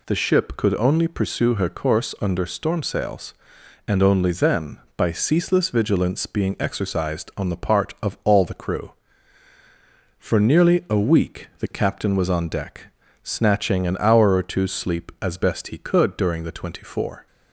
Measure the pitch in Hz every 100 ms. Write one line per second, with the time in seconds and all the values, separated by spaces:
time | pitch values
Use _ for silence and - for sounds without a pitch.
0 | - 104 - 151 - - 104 95 123 160
1 | 170 - 101 - 120 107 87 - 135 113
2 | - - 101 90 87 - 156 170 - 87
3 | 57 53 - _ _ - - _ - 95
4 | 95 98 90 85 156 110 76 - _ -
5 | 101 95 - 160 - 185 - 120 104 95
6 | 90 - - 104 95 95 76 - 98 87
7 | 78 78 - - 92 87 - 107 98 -
8 | 104 - - 101 87 - - 80 - _
9 | _ _ _ _ _ _ _ _ _ _
10 | _ _ - 107 107 160 170 175 - 107
11 | 107 156 76 - - _ - - 98 -
12 | 104 98 90 90 85 80 73 - - _
13 | _ _ - - 110 101 - 92 90 92
14 | 107 117 104 92 92 - 95 - - 87
15 | - - 95 85 92 - - 107 - 185
16 | 113 - 92 82 82 - 87 - - -
17 | 101 - _ _ _